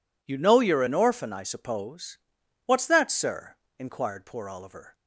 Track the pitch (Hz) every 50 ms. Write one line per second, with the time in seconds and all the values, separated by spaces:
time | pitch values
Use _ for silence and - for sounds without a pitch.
0 | _ _ _ _ _ - 135 135 151 196 233 254 254 196 160 135 127 120 135 175
1 | 220 247 233 - - 113 98 98 95 - - - _ - 117 104 98 113 156 90
2 | - - - _ _ _ _ _ _ _ _ _ _ - 254 254 - - 330 330
3 | 269 - - - - 123 101 - - - - _ _ _ _ _ 131 127 - -
4 | 127 107 98 98 95 - - 120 104 98 95 90 92 95 - 110 - - _ _
5 | _